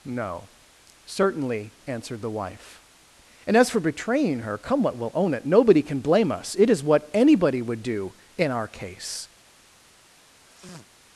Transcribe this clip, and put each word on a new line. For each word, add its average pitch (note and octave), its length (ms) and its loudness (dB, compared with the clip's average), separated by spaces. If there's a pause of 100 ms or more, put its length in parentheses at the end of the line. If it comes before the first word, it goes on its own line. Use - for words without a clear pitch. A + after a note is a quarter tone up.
"No, G2+ 440 -8 (580)
certainly," B2+ 680 -2 (140)
answered A#2 340 -10
the A2+ 80 -6
wife; G#2 520 -10 (640)
"and G#3+ 100 0
as B3 140 6
for A#3 100 0
betraying F3 600 -2
her, G#2+ 180 -6
come C4 260 -2
what B2+ 140 -2
will A#2 160 -6
own F3 200 0
it, A2+ 120 -6
nobody F#3 360 6
can C#3 180 -6
blame D#3+ 320 2
us. G2 280 -8
It G#3+ 100 6
is E3 140 2
what D3+ 300 2
anybody G3 480 4
would A#2 220 -6
do G#2 300 -4 (240)
in D#3 140 0
our A2+ 160 -4
case." - 600 -14 (1900)